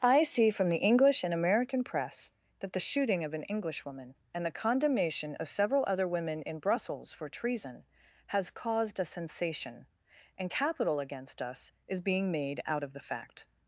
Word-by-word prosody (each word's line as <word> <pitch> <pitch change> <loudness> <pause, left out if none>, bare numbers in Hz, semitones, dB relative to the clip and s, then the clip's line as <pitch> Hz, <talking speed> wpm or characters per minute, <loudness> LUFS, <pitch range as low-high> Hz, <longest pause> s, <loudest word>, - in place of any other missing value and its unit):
'I 260 +5 +8
see 235 -8 +6
from 195 -4 +1
the 165 -1 +2
English 255 +5 +6
and 175 - 0
American 215 +10 +2
press - - -2 0.3
that 195 -1 -8
the 185 - 0
shooting 210 - +3
of 155 0 -4
an 155 - -6
Englishwoman 140 -10 -6 0.2
and 175 0 -4
the 170 - 0
condemnation 220 - +1
of - - -6
several 210 - +3
other 190 -1 +1
women 165 -3 -2
in 160 +1 -7
Brussels 200 - -1
for - - -9
treason 235 - -3 0.4
has 200 -3 0
caused 225 -3 -2
a 185 - +1
sensation, 165 -1 -3 0.5
and 185 -1 -3
capital 275 - 0
against 135 -1 -8
us 125 +1 -5 0.2
is 190 -1 -3
being 190 0 +1
made 145 -3 -2
out 150 -2 -1
of 135 - -11
the 140 - -11
fact. - - -8
185 Hz, 175 wpm, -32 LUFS, 155-225 Hz, 0.5 s, I